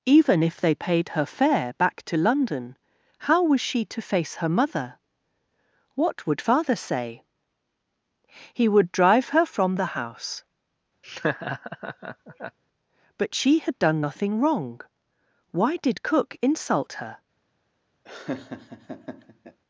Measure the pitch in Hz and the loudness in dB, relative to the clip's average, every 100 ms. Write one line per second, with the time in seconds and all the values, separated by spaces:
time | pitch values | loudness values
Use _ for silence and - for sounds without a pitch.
0 | - 294 294 175 165 - 170 151 - 170 | 8 6 6 4 2 2 0 0 0 0
1 | 170 156 143 - 285 240 123 - 180 - | 0 -4 -4 0 2 2 -2 0 0 0
2 | - 165 185 285 262 139 123 131 _ _ | -4 0 2 2 0 -4 -8 -16 _ _
3 | _ _ - 339 339 269 - 247 220 - | _ _ 0 2 4 2 0 -4 -4 -8
4 | - 185 160 - 165 175 294 151 123 - | -2 -2 -2 -4 0 2 0 -2 -8 -14
5 | _ _ _ _ _ _ _ _ _ - | _ _ _ _ _ _ _ _ _ -4
6 | 320 - - 147 - 269 330 214 - 135 | -4 -4 -4 -2 2 2 2 -4 -2 -4
7 | 120 117 _ _ _ _ _ _ _ _ | -4 -12 _ _ _ _ _ _ _ _
8 | _ _ _ - - - 226 202 180 - | _ _ _ -20 -14 0 4 4 4 4
9 | 180 233 240 311 339 - 185 185 180 - | 6 4 4 0 0 0 0 0 -4 -6
10 | 117 113 - - _ _ _ _ _ _ | -8 -10 -12 -14 _ _ _ _ _ _
11 | - - 156 - - 135 - - - - | -20 -4 -4 -2 -8 -10 -10 -14 -14 -14
12 | - - - - 123 _ _ _ _ _ | -16 -16 -20 -16 -16 _ _ _ _ _
13 | _ - - - 262 311 - - 165 156 | _ -6 -4 0 2 2 0 0 0 2
14 | 147 - 202 214 294 262 127 120 - _ | -2 -4 -4 0 0 0 -4 -12 -20 _
15 | _ _ _ _ _ 165 233 339 285 190 | _ _ _ _ _ -2 0 0 -2 -2
16 | - 311 - - 254 311 - 170 131 - | 0 0 -2 -2 -2 -2 0 -2 -2 -10
17 | 113 113 _ _ _ _ _ _ _ _ | -14 -14 _ _ _ _ _ _ _ _
18 | - - - 127 - 123 - - - 107 | -20 -16 -10 -10 -10 -16 -16 -20 -16 -14
19 | - - - _ - _ | -14 -18 -20 _ -20 _